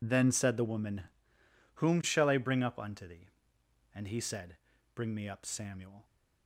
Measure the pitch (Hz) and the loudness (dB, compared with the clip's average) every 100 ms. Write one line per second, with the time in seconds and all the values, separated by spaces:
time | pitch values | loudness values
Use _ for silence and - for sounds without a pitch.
0 | 113 127 127 123 131 117 117 113 107 101 | 2 4 6 4 2 2 -2 -2 -4 -6
1 | - _ _ _ _ _ _ - 156 170 | -10 _ _ _ _ _ _ -2 2 2
2 | - - 143 139 123 131 123 - 104 101 | 2 4 4 4 2 0 0 -2 -10 -10
3 | 92 85 90 _ _ _ _ _ _ 98 | -14 -16 -20 _ _ _ _ _ _ -10
4 | 101 117 - 107 87 87 _ _ _ - | -6 -4 -4 -8 -10 -18 _ _ _ -6
5 | 113 107 104 98 - - 101 95 92 101 | -4 -4 -6 -8 -10 -8 -8 -10 -14 -20
6 | _ _ _ _ | _ _ _ _